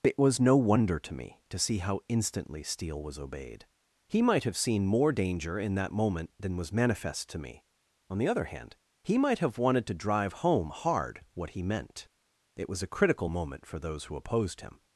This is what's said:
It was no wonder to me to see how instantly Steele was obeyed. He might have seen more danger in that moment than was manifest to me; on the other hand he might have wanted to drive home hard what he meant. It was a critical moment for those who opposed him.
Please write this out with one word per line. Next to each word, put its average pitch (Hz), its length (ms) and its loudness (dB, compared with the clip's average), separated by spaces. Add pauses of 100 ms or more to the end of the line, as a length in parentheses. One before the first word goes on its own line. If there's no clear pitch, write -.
It - 140 2
was 139 220 6
no 127 180 8
wonder 107 400 6
to - 160 -8
me 62 360 -12
to 92 100 -6
see 110 180 0
how 98 220 -2 (100)
instantly 101 540 -2
Steele 76 400 -6
was 73 160 -10
obeyed. 67 460 -12 (420)
He 226 160 2
might 220 220 4
have 98 120 0
seen 101 300 2
more 123 240 4
danger 92 480 -2
in 98 160 -2
that 98 160 -2
moment 95 480 0
than 92 180 -4
was 87 160 -6
manifest 110 560 0
to - 80 -10
me; 64 280 -12 (440)
on 95 80 -4
the 117 100 2
other 240 180 -2
hand - 320 -14 (260)
he 226 160 2
might 269 180 2
have 135 220 -2
wanted 127 260 4
to 87 180 -6
drive 104 380 0
home 107 300 2
hard 78 640 -4
what 85 160 -8
he 92 140 -8
meant. 92 440 -6 (480)
It - 140 -8
was 92 120 -6
a 95 140 -8
critical 165 320 2
moment 82 400 -4
for - 140 -10
those 78 260 -8
who 78 100 -10
opposed 101 460 -2
him. - 200 -18 (160)